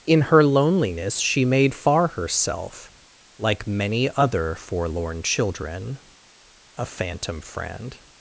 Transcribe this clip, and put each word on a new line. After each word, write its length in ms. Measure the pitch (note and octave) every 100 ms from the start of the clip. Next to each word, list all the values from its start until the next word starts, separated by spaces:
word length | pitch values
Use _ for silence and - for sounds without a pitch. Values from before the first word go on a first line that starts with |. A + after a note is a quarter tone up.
In 160 | - D#3+
her 220 | C#3+ D#3
loneliness 720 | D3 C3+ D3 F#3+ A2 E2+ F#2 -
she 260 | - C#3+
made 300 | B2+ C3+ C3+
far 320 | C#3 - D3+
herself, 880 | E3+ - E2 - - E2 F#2 - - - _ _ _ -
like 300 | A2 G#2 G#2+
many 420 | G2+ G2+ A2 C3+
other 400 | - C3+ F#2 D#2+
forlorn 720 | D#2+ - F2+ E2+ D#2+ E2 E2
children, 760 | - - G#2+ - D#2 F2 G#2 C3+ - - _ _ - _ _ -
a 80 |
phantom 560 | B2 - F2+ F2 - D#2+
friend. 560 | - - E2 F2 A#2 - - _